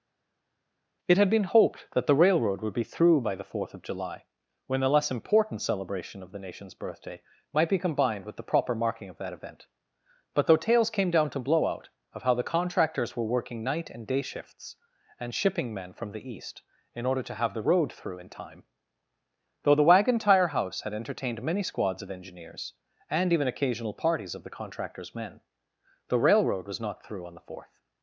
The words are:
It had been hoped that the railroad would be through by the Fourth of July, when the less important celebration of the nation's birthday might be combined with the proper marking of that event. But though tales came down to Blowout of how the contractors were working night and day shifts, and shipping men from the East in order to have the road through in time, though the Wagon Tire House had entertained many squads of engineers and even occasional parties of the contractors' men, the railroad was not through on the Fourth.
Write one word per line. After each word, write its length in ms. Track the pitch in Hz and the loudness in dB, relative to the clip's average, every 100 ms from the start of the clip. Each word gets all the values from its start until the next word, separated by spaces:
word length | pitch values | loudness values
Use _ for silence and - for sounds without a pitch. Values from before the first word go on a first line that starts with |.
| _ _ _ _ _ _ _ _ _ _ - | _ _ _ _ _ _ _ _ _ _ 2
It 100 | 180 | 4
had 120 | 196 | 4
been 160 | 220 | 2
hoped 420 | 190 226 196 - - | 6 6 6 2 -2
that 140 | 127 135 | 0 4
the 80 | |
railroad 460 | 139 185 175 113 95 | 6 6 6 2 0
would 120 | 107 | -2
be 100 | 113 | -2
through 380 | 110 - 170 156 | -4 4 4 6
by 140 | 113 | 2
the 100 | 95 | -4
Fourth 300 | - 107 95 | -6 -6 -6
of 80 | 92 | -8
July, 420 | - 92 92 85 _ _ _ _ - | -8 -6 -6 -8 _ _ _ _ -4
when 140 | 131 | 0
the 100 | 135 | 4
less 200 | 147 - | 2 2
important 500 | 123 - 214 214 107 | -6 2 2 2 -4
celebration 640 | - 101 92 98 - 101 | -2 -2 -2 -6 -6 -12
of 80 | 92 | -12
the 80 | 98 | -10
nation's 360 | 95 - 98 | -10 -10 -14
birthday 480 | - 98 85 90 87 _ _ _ | -8 -8 -8 -12 -14 _ _ _
might 160 | 147 165 | -2 0
be 100 | 190 | 0
combined 460 | 180 147 127 104 | 0 0 0 0
with 120 | 101 - | -8 -12
the 80 | |
proper 300 | - 147 - | 0 0 2
marking 340 | 113 113 - 98 | -2 -2 -2 -14
of 80 | 87 | -8
that 160 | 92 | -8
event. 340 | 87 85 80 - _ _ _ _ _ _ | -8 -12 -16 -20 _ _ _ _ _ _
But 120 | - 139 | 0 4
though 100 | 160 | 4
tales 340 | - 233 220 | 6 2 2
came 200 | - 185 | 0 2
down 200 | 165 151 | 2 0
to 80 | 139 | -2
Blowout 500 | 123 160 104 85 - _ _ | 0 2 2 -2 -10 _ _
of 100 | 110 | -4
how 120 | 127 | 0
the 100 | 120 | 0
contractors 720 | - 165 180 185 160 - 117 - | 0 -2 0 0 0 0 -4 -2
were 80 | |
working 380 | 110 123 - 117 | 0 -2 -2 -6
night 260 | 117 160 165 | -4 -4 -6
and 180 | 120 110 | -12 -2
day 140 | 131 | -2
shifts, 560 | - - - _ - - _ _ _ _ | -2 -10 -12 _ -18 -18 _ _ _ _
and 140 | 123 | -8
shipping 400 | - 196 185 123 | 0 0 0 -4
men 200 | 104 92 | -6 -10
from 180 | 87 104 | -10 -8
the 180 | 104 135 | -8 -10
East 340 | 104 - - _ _ _ | -12 -12 -16 _ _ _
in 100 | 120 | -4
order 180 | 123 131 | -2 -2
to 120 | 120 | -4
have 180 | 107 117 | -2 -2
the 100 | 107 | 0
road 300 | 113 180 139 | 2 2 0
through 260 | - 104 90 | -4 -10 -10
in 100 | 90 | -12
time, 340 | - 80 82 _ _ _ _ _ _ _ _ _ _ | -14 -14 -16 _ _ _ _ _ _ _ _ _ _
though 120 | 147 | 4
the 80 | 143 | 6
Wagon 360 | 151 185 226 233 | 8 6 6 0
Tire 300 | 208 190 175 | 4 4 4
House 340 | 143 92 - | 0 -4 -6
had 100 | 107 | -6
entertained 500 | 107 120 127 127 110 | -6 -6 -6 -6 -4
many 200 | 127 190 | -4 -2
squads 400 | - - 98 92 | -4 -2 -2 -2
of 80 | 92 | -8
engineers 640 | 92 90 90 82 85 - _ _ _ _ | -10 -12 -14 -14 -12 -14 _ _ _ _
and 240 | 160 185 | -2 2
even 140 | 165 135 | 2 2
occasional 460 | - 135 113 113 | 0 -2 0 -6
parties 420 | - - 147 92 | -2 -2 -2 -4
of 80 | 92 | -10
the 80 | 95 | -12
contractors' 640 | - 104 - 95 - 90 | -10 -10 -6 -8 -8 -10
men, 260 | 117 107 95 _ _ _ _ _ _ _ | -8 -10 -12 _ _ _ _ _ _ _
the 100 | 123 | 0
railroad 500 | 139 214 143 98 92 | 4 4 2 -2 -6
was 140 | 95 | -6
not 240 | 113 101 | -6 -6
through 200 | - 101 | -10 -8
on 100 | 87 | -8
the 60 | 85 | -12
Fourth. 420 | - - - _ _ _ | -12 -12 -12 _ _ _